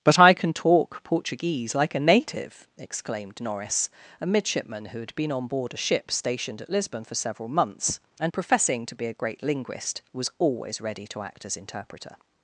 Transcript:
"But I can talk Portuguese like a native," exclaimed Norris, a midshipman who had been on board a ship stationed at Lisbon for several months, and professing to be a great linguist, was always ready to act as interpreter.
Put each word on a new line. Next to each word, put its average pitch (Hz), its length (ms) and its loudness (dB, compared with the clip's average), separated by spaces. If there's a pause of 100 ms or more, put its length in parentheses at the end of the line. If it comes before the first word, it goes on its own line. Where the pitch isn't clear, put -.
"But 151 140 6
I 180 160 12
can 175 180 0
talk - 520 4
Portuguese 143 720 -4
like 143 180 2
a 143 60 0
native," - 760 4
exclaimed - 640 -10
Norris, 104 480 -4 (320)
a 160 60 -6
midshipman 170 600 -2
who 113 140 -10
had 113 140 -10
been 151 180 -2
on 127 160 -2
board 127 280 -4
a - 20 -8
ship - 320 -2
stationed 123 500 -4
at 110 120 -10
Lisbon 196 320 -4
for - 100 -12
several 110 340 -6
months, 131 520 -2 (200)
and 165 140 -2
professing 147 540 0
to 120 80 -12
be 117 100 -6
a 113 80 -4
great - 280 -6
linguist, - 600 -4 (100)
was 127 180 -4 (100)
always 113 420 0
ready 104 260 -6
to 107 140 -8
act - 240 -12
as 95 100 -6
interpreter. - 600 -12 (260)